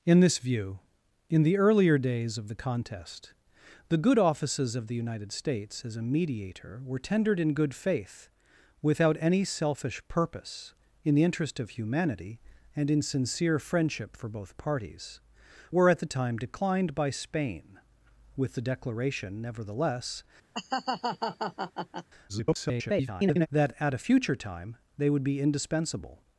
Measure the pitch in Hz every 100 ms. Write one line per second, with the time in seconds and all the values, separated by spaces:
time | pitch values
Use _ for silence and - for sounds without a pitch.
0 | 170 175 180 - 123 117 95 98 _ _
1 | _ _ _ 160 156 196 202 214 180 143
2 | 127 120 117 110 104 113 127 120 113 92
3 | 85 - - _ _ _ - - _ 165
4 | 214 240 175 147 147 - 127 123 110 120
5 | 117 113 101 - - 117 104 - 120 113
6 | 117 147 175 113 95 - - 107 135 131
7 | - 214 214 185 160 147 151 - 190 147
8 | - - - _ _ _ _ _ 147 151
9 | 160 156 160 185 190 - 151 143 131 -
10 | _ 170 170 95 - - - _ _ _
11 | 156 143 175 - 151 - 113 - 110 143
12 | 175 95 90 113 - - - - 147 151
13 | 143 139 123 - 170 151 - 175 160 -
14 | 107 - 117 107 95 - 151 143 98 -
15 | - - _ _ - - - 170 180 170
16 | 156 131 123 113 123 - 196 185 185 143
17 | 143 - - 160 139 82 - 95 _ _
18 | _ _ - - 131 - 120 127 123 113
19 | 135 135 95 101 117 110 104 107 160 123
20 | - - - - _ - - 262 - 233
21 | 240 202 226 - 214 - 185 - 160 175
22 | - - - 101 113 160 - 120 117 110
23 | 131 95 196 147 160 147 143 - 147 -
24 | - 262 - 127 104 87 92 120 _ -
25 | 143 147 135 139 139 143 - 160 165 101
26 | 80 73 _